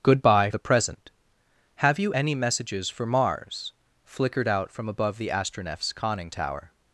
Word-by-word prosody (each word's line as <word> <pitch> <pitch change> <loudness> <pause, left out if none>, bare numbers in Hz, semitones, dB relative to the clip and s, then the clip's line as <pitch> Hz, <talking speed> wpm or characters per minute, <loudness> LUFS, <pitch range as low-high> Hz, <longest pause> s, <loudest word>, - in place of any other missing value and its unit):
"Goodbye 105 -7 +7
the 110 - -4
present! 120 -4 +1 0.7
Have 145 +5 +4
you 205 0 0
any 150 0 +1
messages 120 -7 -1
for 120 - -5
Mars?" 130 +2 -1 0.3
flickered 130 -2 -2
out 100 -3 0
from 115 -3 -8
above 105 0 -2
the 110 -1 -5
Astronef's - - -3
conning 105 -7 -4
tower. - - -7
115 Hz, 145 wpm, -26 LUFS, 105-130 Hz, 0.7 s, Goodbye